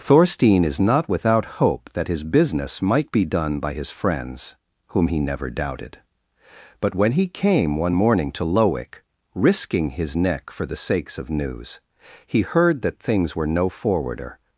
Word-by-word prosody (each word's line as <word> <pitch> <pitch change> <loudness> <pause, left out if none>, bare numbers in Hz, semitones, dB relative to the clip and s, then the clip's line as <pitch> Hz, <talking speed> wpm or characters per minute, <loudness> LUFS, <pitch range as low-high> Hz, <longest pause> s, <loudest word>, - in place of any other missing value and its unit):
Thorstein 135 - +6
is 75 -3 -3
not 135 +11 +3
without 110 -1 0
hope - - +1
that - - -3
his 80 -4 -3
business 80 - +1
might 135 +10 +1
be 110 - +3
done 75 -6 -2
by 75 0 -4
his 75 -1 -7
friends, 65 0 -5 0.3
whom 85 - +1
he 85 -3 -1
never 70 -2 -4
doubted. - - -7 0.8
But 100 -2 -1
when 105 +4 +3
he 190 +8 +1
came 180 - +1
one 85 +2 0
morning 90 -7 +2
to 85 - -4
Lowick, 90 - 0 0.3
risking 80 -3 +1
his 75 +2 -6
neck 85 -3 -1
for - - -6
the - - -8
sakes - - -3
of - - -9
news, 65 -6 -6 0.5
he - - +2
heard 170 -5 +2
that - - -3
things 95 - -1
were 80 -1 -2
no 85 +4 +1
forwarder. 60 -7 -4
90 Hz, 170 wpm, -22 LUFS, 75-115 Hz, 0.8 s, Thorstein